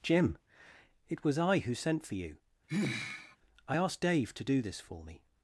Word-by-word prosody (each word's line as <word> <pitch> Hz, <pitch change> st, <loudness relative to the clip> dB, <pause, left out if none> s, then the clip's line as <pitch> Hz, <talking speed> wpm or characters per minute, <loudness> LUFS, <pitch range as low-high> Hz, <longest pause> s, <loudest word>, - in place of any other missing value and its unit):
"Jim, 170 Hz, 0 st, +5 dB, 0.7 s
it 165 Hz, -, -6 dB
was 150 Hz, -2 st, +3 dB
I 175 Hz, +2 st, +5 dB
who 120 Hz, -4 st, -3 dB
sent 160 Hz, +5 st, -1 dB
for -, -, -6 dB
you. 85 Hz, -6 st, -7 dB, 1.3 s
I -, -, +1 dB
asked 180 Hz, 0 st, +1 dB
Dave 165 Hz, -, +2 dB
to -, -, -8 dB
do 135 Hz, -1 st, +3 dB
this 100 Hz, -7 st, -7 dB
for 80 Hz, -3 st, -14 dB
me." 80 Hz, +1 st, -17 dB
150 Hz, 175 wpm, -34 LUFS, 100-165 Hz, 1.3 s, Jim